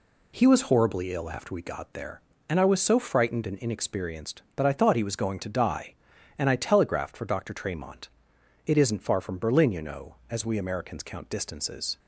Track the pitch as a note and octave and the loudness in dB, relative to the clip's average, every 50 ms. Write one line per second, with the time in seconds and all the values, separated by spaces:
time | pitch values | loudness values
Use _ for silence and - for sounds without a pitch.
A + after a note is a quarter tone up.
0 | _ _ _ _ _ _ - - A#3+ C4 C4 B3 - - C3+ A2+ A2+ G#2+ F#2+ F2+ | _ _ _ _ _ _ 0 4 6 6 6 6 4 4 4 4 4 4 0 -4
1 | F2+ F#2 F2+ E2+ E2 E2 E2 - - - F#2+ E2+ E2 - - - - _ _ - | -4 -4 -4 -6 -6 -8 -10 -12 -10 -8 -10 -8 -8 -10 -10 -10 -12 _ _ -12
2 | C#2+ D2 - - _ _ _ _ _ - D#3 F3+ F#3 F#3+ G3 F#3 - - A3 B3 | -12 -12 -12 -16 _ _ _ _ _ -2 2 2 4 4 4 2 4 4 4 2
3 | - - - C3 A#2 - A#2+ A#2 A2 G#2 F#2+ - B2 A#2 A2+ - - - - G2+ | 2 2 2 2 2 2 0 -4 -4 -4 -6 -6 -4 -6 -2 -2 -2 -2 -2 -4
4 | F2+ E2+ D#2+ D#2+ D#2 - - - _ _ _ - C3+ C#3 C3+ - A3+ A#3 E3 B2 | -4 -4 -6 -8 -10 -12 -12 -14 _ _ _ 0 0 0 2 4 4 4 4 2
5 | G#2+ G2 G2+ - A2 F#2+ G2 F#2 - G#2+ G#2 B2+ A#2+ G2+ D#2 D2 - - _ _ | 0 -2 -2 -2 -2 -4 -2 -4 -8 -4 0 0 0 2 0 -4 -8 -14 _ _
6 | _ _ _ - - _ _ - C#3+ C#3 C3 B2+ - - G#3 G#3 F3 - - D2 | _ _ _ -20 -20 _ _ 0 0 2 2 0 2 4 4 4 4 4 0 -4
7 | C#2 - - - A2+ F#2+ G#2 F#2+ - - G2 - - G2 F2+ D#2 C2+ C#2 C2 - | -4 -6 -8 -10 -4 -2 -2 -4 -4 -8 -12 -6 -6 -6 -6 -6 -8 -12 -16 -18
8 | - _ _ _ _ _ _ _ _ _ _ _ _ - D3+ D3+ C#3+ A2+ G#2+ F#2+ | -20 _ _ _ _ _ _ _ _ _ _ _ _ 2 4 4 4 4 2 -2
9 | - - G#2+ F#2+ - - G2 F2+ - A2 B2 D#3 D#3+ B2 F#2+ E2 D2+ D2+ C#2+ C#2 | 0 0 0 0 0 -4 -6 -2 0 2 4 4 4 4 2 -2 -6 -8 -10 -10
10 | - - - _ _ _ A#2 A2+ G#2+ A2+ A2 G#2 F#2 F#2 F#2 F2+ - - E2+ D2+ | -12 -16 -18 _ _ _ -6 -4 -2 -2 -2 -2 -2 -2 -4 -4 -6 -8 -12 -12
11 | - - - E2+ - _ - G#2 - - E2+ D2 - - - - - - - _ | -10 -10 -10 -12 -8 _ -6 -6 -6 -8 -8 -8 -8 -10 -8 -8 -8 -8 -8 _
12 | _ | _